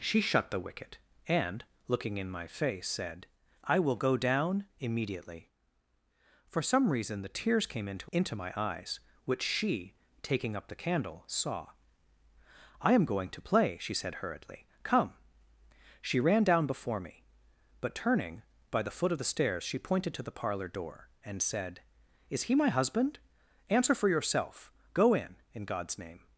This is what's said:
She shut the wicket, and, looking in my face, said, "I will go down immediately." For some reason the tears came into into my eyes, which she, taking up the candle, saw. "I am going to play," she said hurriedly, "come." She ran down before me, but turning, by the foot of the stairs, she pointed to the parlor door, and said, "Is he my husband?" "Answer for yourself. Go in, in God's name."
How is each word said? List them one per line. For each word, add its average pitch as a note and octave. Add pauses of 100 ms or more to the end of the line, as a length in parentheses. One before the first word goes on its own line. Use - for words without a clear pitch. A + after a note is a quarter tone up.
She -
shut C#3+
the G2
wicket, - (300)
and, A2+ (240)
looking A#2+
in F#2+
my E2+
face, G#2+
said, F2 (360)
"I D3+
will C3+
go C3
down D3+ (140)
immediately." G2 (960)
For D#3+
some B3+
reason A2
the F#2+
tears A3+
came G#2
into G2
into F3
my F#2
eyes, F#2+ (260)
which B2+
she, A2 (300)
taking A#2+
up -
the -
candle, A2
saw. F#2+ (1120)
"I A3
am G#3
going F#2+
to -
play," E3+
she -
said F2+
hurriedly, - (160)
"come." A#3 (880)
She B2+
ran G#3+
down E3+
before B2
me, E2+ (560)
but -
turning, A2+ (300)
by A2+
the G2+
foot F3
of D#3+
the B2+
stairs, G2+
she -
pointed F#3
to -
the -
parlor G2+
door, F2 (160)
and G2+
said, F#2 (460)
"Is -
he B3
my C#4+
husband?" C#3+ (500)
"Answer F3
for -
yourself. D3+ (220)
Go A3
in, F#2 (160)
in G#2+
God's F2+
name." E2+ (160)